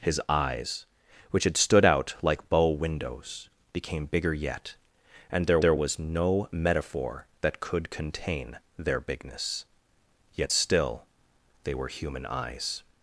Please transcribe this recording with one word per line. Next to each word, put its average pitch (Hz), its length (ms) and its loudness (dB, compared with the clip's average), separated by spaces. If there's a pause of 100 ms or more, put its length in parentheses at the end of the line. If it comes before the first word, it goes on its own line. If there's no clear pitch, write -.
His 80 260 0
eyes, 67 580 -2 (440)
which - 140 2
had 98 140 2
stood - 280 8
out 73 360 4
like 78 280 0
bow 82 200 6
windows, 76 800 -4 (220)
became 80 360 -6
bigger 82 260 0
yet, 73 420 -6 (560)
and 90 160 0
there 85 140 6
there 80 120 6
was 73 260 0
no 85 520 0
metaphor 76 760 -2 (140)
that - 180 0
could 85 320 -4
contain 76 680 -6 (220)
their 71 220 -2
bigness; - 640 -8 (680)
yet - 180 -2
still 67 560 0 (560)
they 73 100 -4
were 64 140 -4
human 65 380 -8
eyes. - 580 -8 (180)